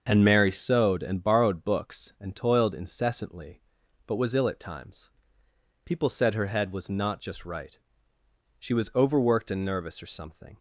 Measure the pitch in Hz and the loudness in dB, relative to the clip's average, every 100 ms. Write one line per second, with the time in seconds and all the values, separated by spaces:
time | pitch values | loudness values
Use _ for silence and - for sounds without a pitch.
0 | - 104 104 104 101 - - 123 107 92 | 4 6 8 6 4 0 0 2 4 0
1 | 69 92 107 113 117 85 - 95 - - | -4 -4 2 4 4 0 -2 -2 -4 -16
2 | - _ 98 - 120 120 110 80 87 - | -16 _ -14 -4 0 2 2 -2 -12 -4
3 | 120 - - 85 78 - _ _ _ _ | -4 -4 -10 -12 -16 -18 _ _ _ _
4 | - 107 123 127 120 - 98 73 - - | -6 -2 0 0 0 -2 -12 -12 -14 -18
5 | - _ _ _ _ _ _ _ - 170 | -20 _ _ _ _ _ _ _ -8 -2
6 | 139 - 117 107 98 107 98 95 - 98 | 0 2 2 2 -2 -2 -2 -4 -4 -2
7 | 101 101 - 85 87 82 67 - _ _ | -2 -4 -10 -12 -10 -10 -10 -18 _ _
8 | _ _ _ _ _ _ - 120 110 127 | _ _ _ _ _ _ -2 -2 0 2
9 | 135 143 120 113 - 98 95 95 82 - | 4 4 4 2 0 -4 -2 -4 -6 -12
10 | 90 - 78 - 71 - | -12 -12 -12 -16 -20 -20